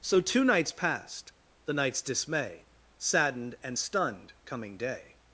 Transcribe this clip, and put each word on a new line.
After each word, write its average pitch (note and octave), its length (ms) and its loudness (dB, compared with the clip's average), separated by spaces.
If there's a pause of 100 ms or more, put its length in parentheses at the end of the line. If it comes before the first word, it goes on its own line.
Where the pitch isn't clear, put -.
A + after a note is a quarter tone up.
So F#3+ 160 6
two A#3 240 4
nights G3+ 280 4
passed: - 600 -4 (340)
the D3 80 -2
night's C#3 280 0
dismay B2+ 640 -4 (320)
Saddened B2+ 640 0
and B2+ 160 -6
stunned G#2+ 560 -2 (100)
coming A2 320 -8
day. G#2+ 400 -8 (180)